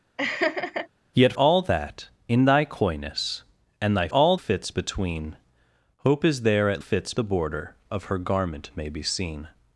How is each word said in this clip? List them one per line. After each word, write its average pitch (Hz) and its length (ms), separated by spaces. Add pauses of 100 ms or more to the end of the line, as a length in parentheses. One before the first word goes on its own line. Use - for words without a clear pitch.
(1120)
Yet 127 200
all 160 280
that, 78 460 (200)
in 120 160
thy 139 220
coyness, 76 760 (400)
And 104 160
thy 87 120
all 156 280
fits - 340
between, 82 720 (640)
Hope 143 260
is 139 160
there 104 280
at 95 140
fits - 360
the 120 100
border 80 520 (140)
Of 101 140
her 95 140
garment 90 560
may 76 160
be 76 120
seen. 78 460 (260)